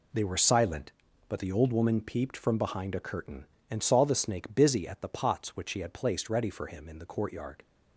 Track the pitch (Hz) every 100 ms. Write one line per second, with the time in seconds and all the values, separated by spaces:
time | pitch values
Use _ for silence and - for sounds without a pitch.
0 | _ 113 101 92 - 120 113 73 73 _
1 | _ _ _ 107 95 98 131 113 113 113
2 | 107 120 131 - - 113 104 98 95 92
3 | - 92 - 67 - _ _ 107 - 123
4 | 147 131 - 92 - 107 147 120 82 -
5 | - - 123 - - - - 101 85 -
6 | 127 87 - 113 110 - 78 90 80 80
7 | 85 - 104 90 71 71 - _ _